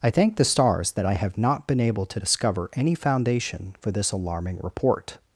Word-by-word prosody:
I 115 Hz, -, +4 dB
thank 205 Hz, -, +3 dB
the -, -, +5 dB
stars 125 Hz, -5 st, +3 dB
that 105 Hz, -2 st, -3 dB
I 100 Hz, -, +1 dB
have 100 Hz, 0 st, -3 dB
not 125 Hz, +6 st, 0 dB
been 130 Hz, -4 st, +2 dB
able 110 Hz, -5 st, 0 dB
to 95 Hz, +4 st, -7 dB
discover 95 Hz, -1 st, +1 dB
any 150 Hz, +6 st, +1 dB
foundation 120 Hz, -, -1 dB
for 105 Hz, -, -3 dB
this 100 Hz, -1 st, 0 dB
alarming 90 Hz, -1 st, -5 dB
report. 90 Hz, -1 st, -2 dB
105 Hz, 200 wpm, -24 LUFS, 95-125 Hz, -, the